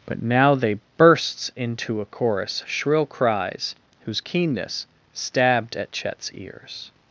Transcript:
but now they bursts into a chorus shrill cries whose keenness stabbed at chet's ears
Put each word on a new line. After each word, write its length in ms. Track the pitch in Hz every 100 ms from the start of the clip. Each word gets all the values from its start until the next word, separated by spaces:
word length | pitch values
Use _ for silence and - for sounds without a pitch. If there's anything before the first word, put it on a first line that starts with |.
but 160 | - -
now 340 | 113 123 139
they 220 | 135 117 101 _ -
bursts 540 | 165 156 - - -
into 460 | - 120 113 - 107
a 40 |
chorus 580 | 101 - 120 98 92 -
shrill 400 | - - 143 156
cries 720 | 147 - 120 104 90 - - - _ _
whose 160 | - 107
keenness 680 | - 175 170 110 - - - _ _
stabbed 640 | - - 131 127 120 113
at 180 | - 101
chet's 380 | - - - -
ears 560 | - 95 - - - - _ _